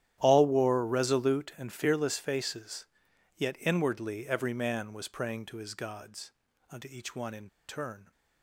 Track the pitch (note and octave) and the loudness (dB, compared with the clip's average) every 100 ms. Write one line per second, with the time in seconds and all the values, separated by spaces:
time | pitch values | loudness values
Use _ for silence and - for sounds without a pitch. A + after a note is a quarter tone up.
0 | _ _ C3+ C#3 D3 C3+ B2+ B2+ A2+ B2+ | _ _ 8 8 8 6 4 4 2 0
1 | B2+ C3+ C3 C3+ D3 - B2 - D3 D#3 | 2 2 2 0 -4 -12 -12 -2 0 2
2 | C#3+ - - C3+ - A#2 A2 - - _ | 0 -2 -2 -2 -4 -8 -12 -16 -16 _
3 | _ _ _ _ C3 C3 E3 F3 D3 A2+ | _ _ _ _ -4 -2 0 2 0 -2
4 | A2 G#2+ A#2+ C3 B2+ A#2+ A#2+ A#2 G#2+ G#2+ | -6 -6 -4 -2 -2 -2 -2 -2 -6 -10
5 | G#2 - A#2+ A2+ - A2+ G#2 G#2+ A2+ G#2 | -12 -6 -6 -6 -10 -12 -12 -10 -10 -12
6 | - G#2+ - _ _ _ _ C3 C3+ B2+ | -16 -16 -16 _ _ _ _ -16 -14 -12
7 | - B2+ A#2 G#2+ G#2 _ - - C#3 G2+ | -12 -8 -8 -10 -16 _ -14 -8 -8 -10
8 | F#2+ _ _ _ | -20 _ _ _